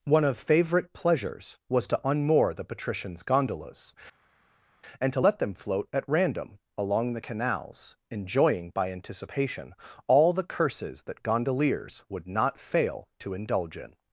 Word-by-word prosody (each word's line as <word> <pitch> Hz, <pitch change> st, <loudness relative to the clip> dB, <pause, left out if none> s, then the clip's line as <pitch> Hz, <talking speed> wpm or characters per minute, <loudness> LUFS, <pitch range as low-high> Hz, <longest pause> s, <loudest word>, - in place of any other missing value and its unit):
One 155 Hz, +1 st, +6 dB
of 140 Hz, -3 st, +3 dB
favourite 170 Hz, +8 st, +3 dB
pleasures 170 Hz, -4 st, -1 dB
was 125 Hz, -1 st, +2 dB
to -, -, 0 dB
unmoor 145 Hz, +3 st, +3 dB
the -, -, -8 dB
patricians' 90 Hz, -3 st, -6 dB
gondolas, 130 Hz, +8 st, -1 dB, 1.1 s
and 130 Hz, 0 st, +1 dB
to -, -, 0 dB
let 205 Hz, +3 st, +5 dB
them 100 Hz, -, -2 dB
float 100 Hz, +2 st, -4 dB
at 135 Hz, -, -1 dB
random 155 Hz, -, 0 dB, 0.2 s
along 105 Hz, +4 st, 0 dB
the 115 Hz, -, -5 dB
canals, 120 Hz, +2 st, -5 dB
enjoying 90 Hz, -4 st, +2 dB
by 90 Hz, +1 st, -2 dB
anticipation 100 Hz, +9 st, -5 dB, 0.3 s
all 150 Hz, +6 st, +8 dB
the 190 Hz, +1 st, -1 dB
curses -, -, -2 dB
that -, -, -11 dB
gondoliers 130 Hz, +5 st, 0 dB
would 90 Hz, -3 st, -9 dB
not 110 Hz, +4 st, 0 dB
fail -, -, -1 dB
to 100 Hz, -, -7 dB
indulge 95 Hz, -4 st, -3 dB
in. -, -, -13 dB
125 Hz, 145 wpm, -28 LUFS, 100-150 Hz, 1.1 s, all